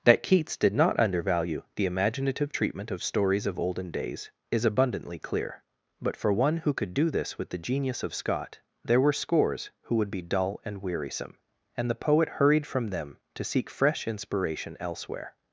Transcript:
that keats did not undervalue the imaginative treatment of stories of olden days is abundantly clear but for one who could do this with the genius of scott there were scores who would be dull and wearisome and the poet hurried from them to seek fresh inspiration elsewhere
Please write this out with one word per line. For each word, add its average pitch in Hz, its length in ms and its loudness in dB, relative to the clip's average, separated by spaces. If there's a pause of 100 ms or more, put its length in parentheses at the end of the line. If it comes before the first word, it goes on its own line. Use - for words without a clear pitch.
that 117 200 8
keats 175 340 2
did 101 160 4
not 147 260 2
undervalue 87 640 0 (140)
the 98 100 0
imaginative 117 680 0
treatment 104 360 -2
of 92 140 -6
stories 101 420 2
of 92 140 -2
olden 90 320 -2
days 69 400 -6 (180)
is 113 140 0
abundantly 104 560 0
clear - 420 -4 (400)
but 107 140 -2
for - 160 0
one 135 260 2
who 151 160 0
could 95 200 -4
do 151 160 0
this 87 280 -4
with 95 120 -6
the 90 80 -6
genius 127 440 -4
of 85 140 -6
scott 78 440 -4 (220)
there 123 200 4
were 143 100 4
scores 104 600 0 (160)
who 117 80 2
would 107 140 2
be 98 120 -4
dull 92 420 -2
and 101 180 -8
wearisome 85 540 -4 (400)
and 120 140 -2
the 120 120 -2
poet 156 280 4
hurried 147 360 4
from 120 220 -2
them 80 300 -6 (180)
to - 80 -4
seek - 260 -2
fresh - 380 0
inspiration 92 720 -4
elsewhere - 560 -8 (180)